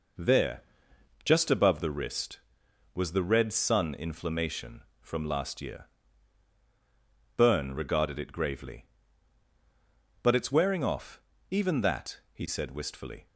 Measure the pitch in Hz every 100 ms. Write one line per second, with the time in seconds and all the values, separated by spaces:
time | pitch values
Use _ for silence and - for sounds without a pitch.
0 | _ - 87 127 71 60 _ _ _ -
1 | _ _ - 160 - 117 98 78 85 71
2 | 64 - - - _ _ _ _ _ 90
3 | 87 92 90 113 113 - - 110 82 -
4 | 82 76 82 80 80 - 58 58 - _
5 | - 80 78 71 69 - 69 52 - _
6 | _ _ _ _ _ _ _ _ _ _
7 | _ _ _ - 120 87 67 67 73 80
8 | 76 71 67 - 76 69 64 57 _ _
9 | _ _ _ _ _ _ _ _ _ _
10 | _ _ 120 123 - 143 190 190 120 69
11 | - - _ _ _ 196 185 147 98 62
12 | - - _ - 78 - 73 69 71 -
13 | 64 53 -